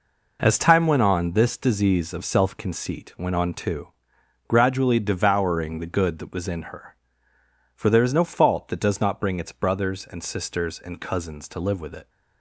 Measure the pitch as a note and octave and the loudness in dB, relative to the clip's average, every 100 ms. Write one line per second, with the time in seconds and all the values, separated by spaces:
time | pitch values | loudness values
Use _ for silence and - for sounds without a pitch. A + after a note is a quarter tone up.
0 | _ _ _ _ A2 - - E3 E3 C#3+ | _ _ _ _ 0 2 4 6 6 4
1 | G#2 F2+ E2+ F#2 B2 - C3 G2+ G2+ F2+ | 4 4 2 2 0 0 -2 2 2 2
2 | D#2+ F2 - G#2+ F#2+ - F#2 E2+ - E2+ | 0 -8 -2 2 0 -2 -8 -6 -8 -8
3 | - - F2+ F2 F2 E2+ - D#2 C#2+ _ | -12 -8 -4 -2 -2 -2 -6 -6 -8 _
4 | _ _ _ _ _ A#2 B2 C3 C3 A#2 | _ _ _ _ _ 2 2 2 2 2
5 | G#2 F#2 G2+ G2+ F#2 E2 D#2 D#2+ E2 G2+ | 0 2 2 2 2 0 -2 -6 -4 0
6 | F#2 E2 - F#2 F2+ E2+ E2 - - _ | 0 -2 -8 -6 -6 -6 -8 -16 -18 _
7 | _ _ _ _ _ _ _ _ G#2+ A2 | _ _ _ _ _ _ _ _ 4 4
8 | B2 C#3+ F3 - D3+ F2 - F2+ G#2 G2 | 4 2 0 2 2 2 -4 -2 0 0
9 | G#2 - G2+ F2+ E2 - F#2 F#2+ F#2+ F#2 | -2 0 -4 -4 -6 -2 -2 0 -2 -4
10 | - F2 - - - F2+ E2+ - - F2 | -10 -12 -8 -8 -6 -4 -4 -6 -14 -12
11 | - F#2 E2+ D2 - F2+ F#2 G2 D#2 D#2 | -4 -4 -4 -12 -12 -6 -4 -4 -8 -14
12 | - _ _ _ | -18 _ _ _